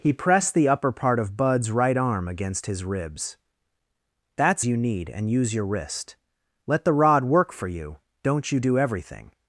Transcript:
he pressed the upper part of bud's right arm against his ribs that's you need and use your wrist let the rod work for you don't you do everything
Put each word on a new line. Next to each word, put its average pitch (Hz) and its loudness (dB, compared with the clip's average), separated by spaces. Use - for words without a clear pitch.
he 147 2
pressed 185 2
the 156 6
upper 135 2
part 123 0
of 104 -4
bud's 127 2
right 123 2
arm 113 0
against 95 -6
his 92 -4
ribs 90 -6
that's 160 2
you 120 0
need 113 -2
and 104 -4
use 120 0
your 107 -2
wrist - -6
let 151 -2
the 170 2
rod 151 6
work 160 2
for - -8
you 78 -8
don't 139 -2
you 139 2
do 127 2
everything 107 -4